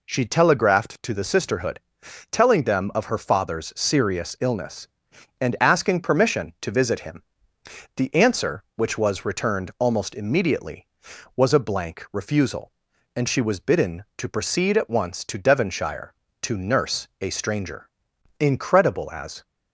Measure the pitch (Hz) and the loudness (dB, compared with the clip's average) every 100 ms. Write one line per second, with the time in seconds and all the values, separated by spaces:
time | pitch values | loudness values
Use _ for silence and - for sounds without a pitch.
0 | - - 113 165 170 135 110 98 - - | -6 -4 -2 4 4 6 6 4 2 -12
1 | - 98 95 190 - 90 82 69 _ _ | -6 -6 0 0 0 -4 -4 -8 _ _
2 | - - - - 247 208 113 98 98 110 | -20 -20 -8 2 4 4 2 0 0 -4
3 | - 110 - 101 90 82 - - - 151 | -4 -6 0 0 2 -6 -8 -6 0 0
4 | 107 90 85 - 127 110 76 - - _ | 0 -2 -6 -4 -2 -2 -6 -14 -20 _
5 | _ - _ _ 123 - 131 175 - 180 | _ -20 _ _ -2 2 4 4 2 0
6 | 180 156 220 - 82 _ - 107 123 101 | 2 2 2 0 -6 _ -2 0 2 -2
7 | - 85 _ _ _ _ - - - - | -4 -14 _ _ _ _ -20 -20 -14 -4
8 | 131 156 240 - 82 73 _ - 110 - | 0 4 4 2 -4 -6 _ -2 -2 2
9 | 104 95 107 - 120 98 92 - 123 113 | 0 0 -4 -2 -2 -2 -6 -2 0 0
10 | 98 - 104 156 175 113 80 - _ _ | -2 -8 -2 0 2 0 -4 -14 _ _
11 | - - - - 131 147 107 95 85 - | -20 -20 -12 2 4 4 2 -4 -4 -10
12 | - 101 - 147 127 85 53 _ _ _ | -8 -8 0 2 2 -2 -10 _ _ _
13 | _ - 123 - 110 95 - 170 101 85 | _ -6 -2 0 0 -2 2 2 2 -4
14 | - - - 107 - - 190 208 - 113 | -14 -10 -6 -4 -4 0 2 0 0 -2
15 | 90 - - 107 131 139 101 - 82 67 | -2 -8 -10 0 2 4 2 -4 -6 -8
16 | - _ _ _ - 104 92 123 - - | -14 _ _ _ -6 -6 0 -2 -2 -8
17 | - _ 95 - - 104 87 76 _ _ | -10 _ -8 -6 -4 -6 -6 -12 _ _
18 | _ _ _ _ 147 127 - 180 165 92 | _ _ _ _ 0 0 4 4 4 -2
19 | 73 78 73 - _ _ _ | -8 -10 -12 -16 _ _ _